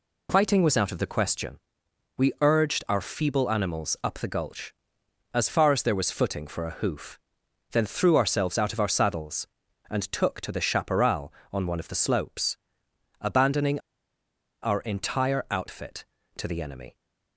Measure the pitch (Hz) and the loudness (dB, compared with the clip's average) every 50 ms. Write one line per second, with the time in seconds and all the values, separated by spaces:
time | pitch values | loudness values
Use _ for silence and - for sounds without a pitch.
0 | _ _ _ _ _ - - 285 - - 208 190 175 156 - 117 104 - 95 85 | _ _ _ _ _ 2 2 4 4 6 4 4 4 4 4 2 0 0 0 -4
1 | 98 - - - 101 - - - - 62 69 - _ _ _ _ _ _ _ _ | -4 -2 0 0 0 0 -2 -6 -6 -8 -10 -14 _ _ _ _ _ _ _ _
2 | _ _ _ - 135 135 - _ 147 147 156 156 156 147 - - - - 104 101 | _ _ _ 2 2 2 2 _ 4 4 4 4 2 0 -2 -6 -2 -2 -2 -2
3 | - - - - 156 147 131 139 131 90 110 107 98 90 82 80 78 - - - | -2 -4 -6 -2 -2 0 2 0 0 2 0 0 0 0 -2 -4 -4 -6 -6 -4
4 | - - - - - 95 - 90 78 - - - - - _ _ _ _ _ _ | -4 -6 -4 -4 -6 -2 -2 -2 -4 -4 -8 -12 -14 -14 _ _ _ _ _ _
5 | _ _ _ _ _ _ - 123 117 - - 165 156 151 139 123 - 120 104 95 | _ _ _ _ _ _ -2 0 0 2 4 4 6 6 4 4 2 2 2 2
6 | 95 - - - 131 - - - 78 76 - - 82 80 - - - 95 76 73 | 0 -4 0 0 0 0 0 -8 -10 -8 -6 -6 -6 -6 -4 -2 -2 -2 -2 -4
7 | - - - _ _ _ _ _ _ _ _ _ _ _ - 120 110 - - - | -10 -16 -18 _ _ _ _ _ _ _ _ _ _ _ 0 0 0 0 -2 2
8 | - 175 165 135 110 - - 107 95 90 - 120 107 101 - - 104 101 - - | 4 6 6 6 4 2 0 0 0 0 0 0 -2 -2 0 -2 0 0 2 2
9 | 117 101 90 82 78 76 - - - _ _ _ _ _ _ _ _ - - 104 | 2 2 0 -4 -8 -6 -8 -10 -10 _ _ _ _ _ _ _ _ -6 -4 -4
10 | 95 - - - 190 - - - - - 90 92 - - - 101 87 - 92 98 | -4 -4 -2 0 0 0 0 -4 -8 -4 -4 -2 -2 0 0 -2 0 0 2 2
11 | 120 123 98 76 71 71 _ - - _ - 98 95 87 85 82 80 - - - | 4 2 2 0 -4 -10 _ -20 -18 _ -4 -2 0 0 -2 -2 -4 -6 -4 -2
12 | - - 131 110 78 71 _ - - - - _ _ _ _ _ _ _ _ _ | 0 2 2 0 0 -2 _ -6 -4 -4 -6 _ _ _ _ _ _ _ _ _
13 | _ _ _ _ - 104 - 127 131 135 139 147 143 143 143 139 _ _ _ _ | _ _ _ _ -6 0 2 4 4 4 2 2 0 0 0 -2 _ _ _ _
14 | _ _ _ _ _ _ _ _ _ _ _ _ - 113 104 101 - 117 101 98 | _ _ _ _ _ _ _ _ _ _ _ _ -2 0 0 0 0 -2 -4 -2
15 | - - - 131 131 135 135 139 - - 107 92 - - - - 78 - _ - | -4 -2 -2 0 0 2 0 -2 -2 -2 -4 -4 -4 -6 -10 -12 -12 -12 _ -16
16 | - _ _ _ _ _ _ - - 82 85 82 80 71 67 64 64 58 _ _ | -18 _ _ _ _ _ _ -8 -6 -4 -4 -4 -4 -6 -8 -12 -14 -16 _ _
17 | _ _ _ _ _ _ _ | _ _ _ _ _ _ _